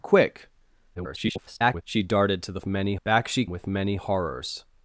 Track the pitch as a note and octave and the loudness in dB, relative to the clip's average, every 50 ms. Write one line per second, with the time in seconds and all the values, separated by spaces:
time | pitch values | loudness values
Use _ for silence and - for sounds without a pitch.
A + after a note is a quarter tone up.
0 | - - G3+ G3 B2+ - _ - - _ _ _ _ _ _ _ _ _ _ F#2 | 4 6 6 6 6 4 _ -10 -20 _ _ _ _ _ _ _ _ _ _ -10
1 | F2+ - - - - A2 - - _ - - - A#2 B2 C3 F2 - - - A2+ | -10 -10 -8 -4 -4 -4 -4 -4 _ -14 -4 0 0 2 2 0 -8 -2 -2 -2
2 | G2 F2 A2 G2+ G2+ G2 G2 F2+ - - F#2 F2+ - G2 G2 G2 F#2+ G2 G2+ G2 | 0 2 4 4 4 4 2 -2 -4 -8 -8 -6 -4 -2 -2 0 0 0 -2 -2
3 | _ G#2+ A2 A#2 A#2 - - C3 A#2 F2+ F2+ F2 - G2 G2 G2 G2 G2+ G2+ F#2+ | _ 2 2 2 2 0 -2 -2 -2 -2 -4 -6 -4 -4 -2 0 0 0 -2 -4
4 | - - G2 F#2+ F2 D#2 B1+ B1+ - - - - - _ _ _ | -2 -2 -2 -2 -2 -4 -6 -8 -10 -10 -12 -12 -16 _ _ _